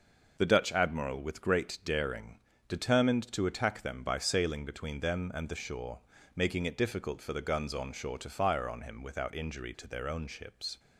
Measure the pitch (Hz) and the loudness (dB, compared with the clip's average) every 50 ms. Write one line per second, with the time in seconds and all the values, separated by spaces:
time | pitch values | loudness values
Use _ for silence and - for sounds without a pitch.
0 | _ _ _ _ _ _ _ - 98 87 107 95 - - 82 92 90 80 80 78 | _ _ _ _ _ _ _ 2 6 8 8 6 6 4 4 4 4 4 2 -2
1 | 71 67 65 69 69 78 76 - - 92 92 87 - - - - - - 78 76 | -2 -2 -4 -4 -4 -6 -6 -2 2 4 4 4 4 -2 -10 -8 -2 0 2 2
2 | 73 67 62 55 55 58 57 - _ _ _ _ _ _ 92 - - - 123 127 | 2 0 -2 -6 -10 -14 -16 -18 _ _ _ _ _ _ -6 -4 2 4 6 6
3 | 123 127 123 120 113 - - - 95 90 - - 120 107 - - - 73 62 64 | 8 6 4 2 0 -2 0 2 2 2 2 2 0 0 0 0 -6 -6 -6 -4
4 | 62 - 64 69 - - - 92 87 82 76 73 73 69 71 - - 78 73 71 | -2 -2 0 0 0 2 4 4 4 2 0 -2 -6 -6 -8 -6 -6 -6 -4 0
5 | 76 82 87 90 90 90 - 76 85 76 - - - - 73 62 62 60 62 - | 0 0 0 0 -2 -2 -4 -6 -4 -4 -6 -8 -6 -6 -6 -6 -6 -8 -8 -10
6 | _ _ - - - - _ 90 90 90 - 90 87 85 78 - 120 113 - 92 | _ _ -20 -20 -20 -10 _ 2 2 2 2 0 0 0 2 0 0 0 0 -4
7 | - 87 71 - - - 73 73 71 - 78 78 76 71 71 69 65 67 65 - | -4 -4 -6 -6 -6 -4 -4 -4 0 0 0 0 0 -2 -4 -4 -4 -6 -8 -6
8 | - 69 64 67 - - - - 98 95 82 69 62 60 60 60 - 60 57 58 | -6 -6 -6 -6 -8 -10 -2 2 2 4 4 2 0 -4 -6 -6 -10 -10 -10 -10
9 | 65 69 69 - 65 58 - 76 80 78 - 65 62 60 55 - - - - 62 | -10 -8 -4 -4 -4 -4 -4 -4 -4 -4 -6 -6 -8 -8 -10 -10 -12 -10 -8 -6
10 | 64 71 80 82 78 69 - - - - _ _ - - - - _ _ _ | -4 -4 -4 -4 -4 -6 -8 -12 -14 -16 _ _ -10 -10 -10 -10 _ _ _